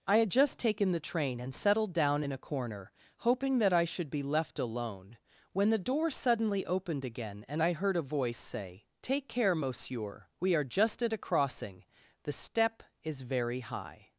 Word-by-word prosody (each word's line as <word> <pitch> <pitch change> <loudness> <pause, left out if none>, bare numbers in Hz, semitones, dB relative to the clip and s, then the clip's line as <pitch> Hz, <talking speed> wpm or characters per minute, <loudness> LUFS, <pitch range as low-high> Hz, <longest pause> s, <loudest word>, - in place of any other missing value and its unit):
I 205 - +6
had 225 -3 +4
just 275 +3 +5
taken 210 -5 +2
the 170 - 0
train 145 -5 -2
and 125 +2 -6
settled 205 +1 +2
down 145 -3 +3
in 140 -1 -2
a 135 - -4
corner, 120 -10 -5 0.3
hoping 255 +2 +3
that 200 -5 +4
I 170 -1 +6
should 165 -2 -3
be 145 0 -2
left 150 +2 -1
alone, 115 -3 -4 0.3
when 200 +3 +3
the 220 - +4
door 285 - +1
suddenly 225 -7 +1
opened 170 -6 -1
again 110 -4 -6
and 155 +2 -1
I 170 +2 +4
heard 190 +2 +1
a 150 -2 -2
voice 120 -4 0
say: 95 0 -9 0.2
"Take 275 +1 -1
care, 225 -6 +3
monsieur, 125 -7 -4
we 180 -1 +3
are 150 - +3
just 215 - +1
at 230 - +2
a 220 - 0
crossing; 135 - -1 0.4
the 145 - -2
step 225 +7 0 0.2
is 155 -4 -4
very 125 -1 -1
high." 120 - -8
160 Hz, 190 wpm, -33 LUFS, 125-210 Hz, 0.4 s, I